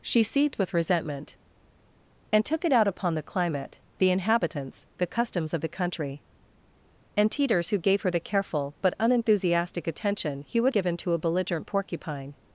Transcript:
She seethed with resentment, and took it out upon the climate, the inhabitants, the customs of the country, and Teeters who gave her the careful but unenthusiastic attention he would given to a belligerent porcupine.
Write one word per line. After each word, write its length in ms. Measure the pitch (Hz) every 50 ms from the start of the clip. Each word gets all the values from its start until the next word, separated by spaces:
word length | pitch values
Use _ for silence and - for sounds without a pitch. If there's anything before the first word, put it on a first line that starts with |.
She 220 | - - - 233 220
seethed 340 | - - 277 294 285 -
with 160 | - 190 - -
resentment, 640 | 170 170 - 185 170 - 151 143 139 131 - - _ _ _ _ _ _ _ _ _ _ _ _ _ _ _ _ _ _ _ -
and 100 | 214 214
took 220 | - 311 320 -
it 80 | 320 277
out 140 | 233 208
upon 260 | 202 - - - 175 160
the 100 | 156 -
climate, 580 | - - 190 175 170 156 139 135 - - - _ _ _ _
the 100 | 185 185
inhabitants, 800 | 180 190 175 214 220 233 185 151 - 151 135 135 - - - _ _
the 80 | - 180
customs 480 | - - - 240 - - 185 160 156 -
of 80 | 151
the 80 | 151 156
country, 560 | - - 185 180 - - 151 139 135 147 _ _ _ _ _ _ _ _ _ _ _ _ _ _ _ _ _ _ _
and 160 | - 208 214
Teeters 380 | - - 285 254 214 175 170 -
who 80 | 214
gave 240 | 185 - 202 190 202
her 100 | - 185
the 80 | 175 170
careful 580 | - - - 196 190 - - 147 143 143 - _
but 140 | - 185 - -
unenthusiastic 840 | 220 240 254 240 226 - 214 190 190 175 170 170 175 175 - 170 -
attention 580 | 175 156 - - 202 208 - - 156 139 139 147
he 140 | _ - 233
would 140 | 233 262
given 240 | - 208 170 180 170
to 160 | 170 - 180
a 80 | 170 160
belligerent 480 | 156 165 165 180 185 - 180 156 - -
porcupine. 680 | - 196 190 - 175 156 - 170 147 139 135 139 143 _ _ _